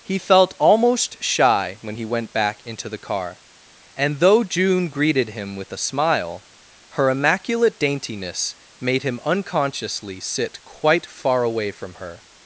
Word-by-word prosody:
He 190 - -3
felt 190 0 +5
almost 240 +3 +4
shy 95 - +2
when 110 0 -9
he 115 -1 -7
went 115 0 -4
back 105 -1 -1
into 115 -3 -9
the - - -9
car, - - -7 0.5
and 145 +1 -1
though 205 +7 +6
June 185 -2 +1
greeted 140 -5 +1
him 100 -3 -9
with 95 -1 -11
a - - -8
smile, - - -1 0.4
her 135 -1 +2
immaculate 185 - +1
daintiness 120 - -3 0.3
made 130 +1 0
him 125 -4 -4
unconsciously 140 - -3
sit - - -4
quite 155 +3 +1
far 125 -2 -1
away 115 -3 -2
from 90 -2 -13
her. 85 0 -14
135 Hz, 150 wpm, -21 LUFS, 110-185 Hz, 0.5 s, though